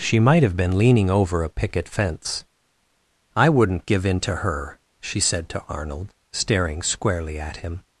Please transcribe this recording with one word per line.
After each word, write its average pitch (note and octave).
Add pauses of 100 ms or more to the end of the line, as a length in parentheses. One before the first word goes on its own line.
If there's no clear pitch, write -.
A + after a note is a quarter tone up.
She -
might C#3+
have F#2
been F#2
leaning G#2+
over F2
a D#2+
picket -
fence. - (920)
"I B2+
wouldn't G#2+
give G2
in F#2
to -
Her!" D2 (200)
she -
said E2+
to -
Arnold, D2+ (220)
staring F2
squarely E2
at D2+
him. F2 (160)